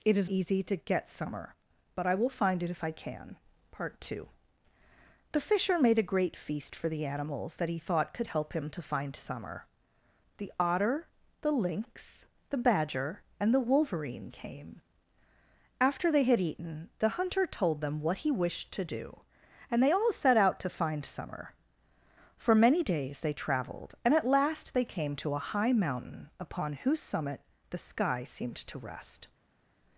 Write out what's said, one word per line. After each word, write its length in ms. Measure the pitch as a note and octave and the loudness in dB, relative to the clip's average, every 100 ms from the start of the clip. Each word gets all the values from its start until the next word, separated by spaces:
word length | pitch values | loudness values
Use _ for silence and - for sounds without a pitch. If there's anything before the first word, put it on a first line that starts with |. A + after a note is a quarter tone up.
"It 140 | G#3+ G3+ | 4 4
is 120 | F3+ | 2
easy 340 | F#3+ F3+ F#3+ | 0 0 0
to 120 | - F#3 | 0 -6
get 340 | - F3+ - | 0 -2 -2
summer, 440 | - D#3 G2+ - - _ _ _ | -8 -6 -8 -12 -18 _ _ _
but 120 | - F3+ | -4 0
I 80 | |
will 160 | F#3+ B3+ | 2 2
find 320 | - G3 F3+ | 2 2 2
it 80 | E3+ | -2
if 120 | F3 | -2
I 100 | E3 | -4
can." 440 | D#3 - - - - _ _ _ | -4 -10 -10 -12 -16 _ _ _
PART 300 | - E3 - | -10 -10 -6
two. 280 | - F#2+ - _ _ _ _ _ _ _ - _ _ | -6 -6 -8 _ _ _ _ _ _ _ -20 _ _
The 60 | D4+ | -4
fisher 380 | - G#4 - F4 | 2 2 4 4
made 220 | B3 A3+ | 6 4
a 120 | F3 | 4
great 240 | F#3+ F#3 - | 2 0 -2
feast 380 | - D3+ - | -6 -6 -6
for 140 | - E3 | -4 -4
the 180 | D#3 D3 | -2 -4
animals 500 | C#3+ D3 A#2+ G#2 - | -4 -4 -4 -6 -4
that 120 | E3+ | -4
he 100 | E3+ | -4
thought 360 | - E3 D3+ | 0 0 0
could 140 | - A#3 | -4 -2
help 260 | D#3 D3+ | -2 -2
him 160 | E3 C#3+ | -4 -6
to 120 | - | -8
find 340 | - C#3 C#3+ - | -4 -4 -4 -8
summer. 500 | - B2 F#2 E2+ - _ _ _ _ _ _ - | -8 -8 -8 -10 -14 _ _ _ _ _ _ -12
The 140 | G3+ - | -10 -2
otter, 500 | F3 F3+ G#3 D4 - _ _ _ | 0 2 2 0 -6 _ _ _
the 100 | D4+ | 0
lynx, 760 | C#4+ F3+ E3 A#3 - - - - _ _ | 2 0 -2 -6 -8 -8 -8 -12 _ _
the 80 | B3+ | 2
badger, 640 | A#3+ F#3 D3+ C3+ C3+ G3+ _ _ | 4 4 0 -2 -4 -6 _ _
and 160 | G#3 | 2
the 60 | C4 | 4
wolverine 720 | A#3 C#4 D4+ E3 D3 G#2 - | 4 4 4 -2 -4 -8 -12
came. 500 | - - C#3+ D#3 - _ _ _ _ _ _ _ _ _ _ | -12 -12 -12 -14 -18 _ _ _ _ _ _ _ _ _ _
After 300 | B3+ - E4+ | 0 4 4
they 140 | D4 | 4
had 160 | B3 A3+ | 6 4
eaten, 500 | F3 - E3+ D#3 E3 _ | 4 -2 -8 -8 -12 _
the 120 | G#3+ | 0
hunter 360 | G#3+ F#4 F#4+ F#4+ | 2 -2 0 -2
told 340 | - F3 D3 | 2 0 2
them 200 | D3 D3+ | -2 0
what 180 | D#3 F#3+ | 0 0
he 140 | D4+ | 0
wished 400 | A#3 F3 - - | 0 0 -2 -8
to 120 | - | -6
do, 380 | E3+ A2+ - - _ _ _ - - | -6 -6 -8 -14 _ _ _ -20 -2
and 140 | A#3+ | 2
they 80 | C4+ | 4
all 200 | F#4+ A4+ | 4 2
set 260 | - C4+ A#3 | 4 6 6
out 200 | G3 - | 6 2
to 100 | F3+ | -8
find 360 | - D#3+ D3+ C#3+ | -2 -2 -2 -6
summer. 480 | - - - - _ _ _ _ _ _ _ - _ | -8 -10 -10 -14 _ _ _ _ _ _ _ -20 _
For 200 | - A3 | 4 6
many 260 | A#3 E4 | 8 6
days 380 | C#4+ D#3+ C3+ C#3+ | 2 0 -2 -2
they 140 | D#3 | -4
traveled, 600 | D3 - C3 B2 - - - | -2 -2 -2 -2 -10 -14 -2
and 80 | A#3+ | 2
at 140 | D4+ B3 | 4 4
last 480 | C4+ C#4+ D#4 - | 4 4 -2 -2
they 100 | B3+ | -2
came 320 | A#3+ F3+ D3 C#3+ | -2 -2 -2 -2
to 160 | D3+ | -2
a 120 | C#3+ - | -4 -2
high 260 | G#3 A3+ | 0 2
mountain 580 | A#3+ E3 B2+ - - D3 - | 2 2 -2 -6 -14 -16 -12
upon 340 | F3 - D3+ | -8 -4 -4
whose 280 | C#3+ B3 D#4 | -2 0 0
summit 400 | - F3 C#3+ C#3+ _ _ _ | -2 -2 -2 -6 _ _ _
the 80 | F3+ | -6
sky 460 | - - F#3 B2 | -4 -2 0 0
seemed 320 | B2 - B2 - | -4 -6 -6 -6
to 240 | - C#3 | -10 -10
rest. 480 | A#2+ E2 - - - _ _ _ _ _ _ | -10 -10 -10 -12 -14 _ _ _ _ _ _